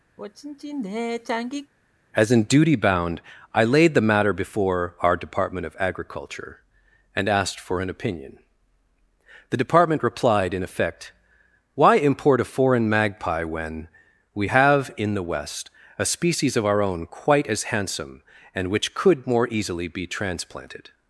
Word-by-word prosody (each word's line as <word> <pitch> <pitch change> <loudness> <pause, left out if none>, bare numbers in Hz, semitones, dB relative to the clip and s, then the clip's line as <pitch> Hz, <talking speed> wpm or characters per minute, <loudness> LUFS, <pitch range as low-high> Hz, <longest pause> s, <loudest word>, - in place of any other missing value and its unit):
As 110 +2 +3
in 115 -3 +5
duty 145 +6 +5
bound, 90 - 0 0.3
I 110 - +5
laid 155 +7 +5
the - - +4
matter 105 -1 +3
before 90 -2 -3
our 90 0 +3
Department 85 - -5
of - - -11
Agriculture, - - -7 0.6
and 100 +1 -1
asked 100 -4 0
for 90 - -5
an 95 - -5
opinion. 75 -5 -8 1.1
The - - -1
Department 165 -2 +3
replied, 105 -5 +1
in 95 - -4
effect, 85 -2 -5 0.6
"Why - - +7
import 140 -2 +3
a - - +1
foreign 125 -4 +1
magpie 105 -6 0
when 80 0 -8 0.5
we 100 -1 -3
have 135 +5 +4
in 105 -1 -3
the 95 - -3
West 80 -4 -7 0.3
a - - -1
species 155 -7 0
of 115 - +1
our 105 0 +2
own 90 -4 -4
quite 145 -1 +1
as 110 -2 -2
handsome, 80 - -5 0.3
and 95 -1 -4
which 105 - -1
could 165 -10 +3
more 120 -1 +2
easily 95 -6 -4
be 85 +1 -8
transplanted?" - - -8
105 Hz, 140 wpm, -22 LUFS, 90-130 Hz, 1.1 s, Why